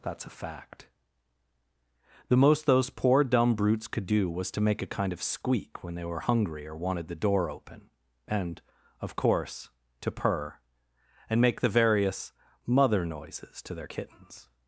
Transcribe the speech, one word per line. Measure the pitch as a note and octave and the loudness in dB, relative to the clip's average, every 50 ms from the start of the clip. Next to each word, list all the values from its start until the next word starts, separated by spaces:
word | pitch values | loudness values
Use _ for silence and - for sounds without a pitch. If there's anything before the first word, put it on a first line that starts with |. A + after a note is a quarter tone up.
That's | - - E2+ - - | -6 -8 -8 -8 -12
a | E2 | -16
fact. | - - - E2 D#2+ - - _ - - - _ _ _ _ _ _ _ _ _ _ _ _ _ _ _ _ _ _ _ _ _ _ _ _ _ - - _ _ | -12 -10 -10 -10 -10 -12 -14 _ -20 -20 -20 _ _ _ _ _ _ _ _ _ _ _ _ _ _ _ _ _ _ _ _ _ _ _ _ _ -20 -20 _ _
The | B2+ | 4
most | B2+ C3+ C#3+ D3+ D3 - | 6 6 6 6 4 4
those | - C3 C3 B2+ - | 4 4 4 2 0
poor | _ - - B2+ B2+ C#3+ C#3+ | _ 0 2 4 4 4 2
dumb | B2 B2 A#2 A#2+ A#2+ A#2 | 2 2 2 4 2 2
brutes | G#2 G#2 G#2 A2+ A2 A2 | 2 2 2 2 0 -2
could | - - - G2 | -6 -6 -6 -2
do | F2 G#2 G#2+ G2 F2 | 0 0 0 2 0
was | E2 F2+ F#2 - | -2 -4 -6 -4
to | - G#2+ | -2 0
make | G#2+ G#2+ G#2 - | 0 0 0 -2
a | - - - | -4 -8 -4
kind | - G2 F#2+ F2+ | -4 -4 -4 -4
of | - | -6
squeak | - - - - - B2+ B2+ G#2 - _ _ - - | -6 -8 -8 -6 -2 -2 -2 -2 -2 _ _ -12 -10
when | F2 E2+ | -8 -6
they | F2 E2+ | -6 -6
were | E2+ E2+ E2 | -6 -6 -4
hungry | - - A#2+ A#2 G#2+ E2+ D#2 D2+ D2 | -2 0 2 2 2 0 -2 -8 -10
or | D#2 D#2 | -10 -8
wanted | D#2+ E2+ F#2 F#2 F2 E2 | -4 -2 0 0 -2 -2
the | D#2 E2+ | -6 -6
door | D#2+ G#2+ G2+ G2 F#2+ F2 D#2 | 0 2 2 4 4 2 0
open, | D2 D2+ _ - - - - _ _ _ _ _ _ _ _ | -4 -10 _ -16 -16 -16 -18 _ _ _ _ _ _ _ _
and, | - G#2+ G#2 F#2 E2+ E2+ - _ _ _ _ _ _ _ _ | -4 -4 -2 -2 -4 -6 -10 _ _ _ _ _ _ _ _
of | - - - | -10 -8 -6
course, | - - A#2+ G2+ E2+ D#2 - - - - - _ _ _ _ _ _ | 0 2 2 2 2 0 -4 -10 -16 -16 -18 _ _ _ _ _ _
to | - A2+ | -8 -8
purr, | - - - A2+ F#2 D#2 D2 D2 - _ _ _ _ _ _ _ _ _ _ _ _ _ - _ | -6 -2 -2 -2 -2 -2 -6 -10 -12 _ _ _ _ _ _ _ _ _ _ _ _ _ -6 _
and | A2+ A#2 | 2 4
make | B2 B2 A2+ - | 4 2 2 0
the | - A2+ | -2 2
various | G#2 A#2+ A#2 A2+ G#2+ G#2 G2+ F#2+ F#2 - - - _ _ _ _ _ _ _ | 4 4 4 6 4 4 2 2 0 -4 -14 -16 _ _ _ _ _ _ _
mother | - B2 C3+ C#3 A#2+ G#2+ F#2+ F2 | 0 2 4 4 4 4 0 0
noises | E2 D#2+ D2+ D2 - - - - - _ - - | -2 -6 -8 -10 -12 -14 -16 -16 -16 _ -18 -12
to | - F2 | -10 -10
their | E2 D2+ | -10 -10
kittens. | C#2+ - - G#2 - - - F#2 _ - - - _ _ _ _ | -8 -8 -10 -10 -10 -16 -20 -20 _ -20 -20 -20 _ _ _ _